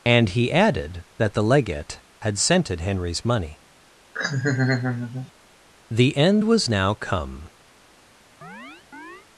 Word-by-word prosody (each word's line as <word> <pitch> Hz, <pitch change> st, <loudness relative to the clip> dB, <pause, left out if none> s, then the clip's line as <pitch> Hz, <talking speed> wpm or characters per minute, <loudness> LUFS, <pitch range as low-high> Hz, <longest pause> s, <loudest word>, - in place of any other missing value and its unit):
And 120 Hz, -1 st, +5 dB
he 120 Hz, +2 st, 0 dB
added 155 Hz, -, +1 dB, 0.2 s
that 110 Hz, -3 st, -1 dB
the 110 Hz, -, +1 dB
legate 110 Hz, -, 0 dB, 0.2 s
had 105 Hz, -2 st, -3 dB
scented 145 Hz, -, +2 dB
Henry's 85 Hz, -2 st, -4 dB
money." 110 Hz, -11 st, -3 dB, 2.3 s
The 125 Hz, +6 st, +3 dB
end 200 Hz, +9 st, +4 dB
was 225 Hz, -, +3 dB
now 100 Hz, -1 st, +1 dB
come. 70 Hz, -3 st, -7 dB
110 Hz, 95 wpm, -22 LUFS, 90-140 Hz, 2.3 s, And